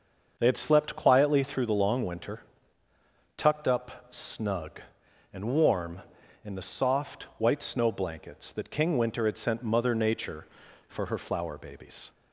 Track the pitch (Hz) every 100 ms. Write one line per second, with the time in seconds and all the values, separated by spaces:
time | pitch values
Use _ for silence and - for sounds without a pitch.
0 | _ _ _ _ 117 - - 151 151 -
1 | 135 127 147 147 135 - 117 104 98 123
2 | 101 87 - 107 - _ _ _ _ _
3 | _ _ _ - 151 - 135 123 - -
4 | - - - - 104 95 78 - - _
5 | _ _ _ 95 107 143 151 95 82 87
6 | - - - - 104 95 - - 127 135
7 | 147 - - - 113 147 - - 117 98
8 | 90 80 - 73 - - - - 160 139
9 | 117 120 110 104 - 113 117 117 123 113
10 | 110 113 - 78 - - - - _ -
11 | 92 - - 90 85 71 76 69 - -
12 | - _ _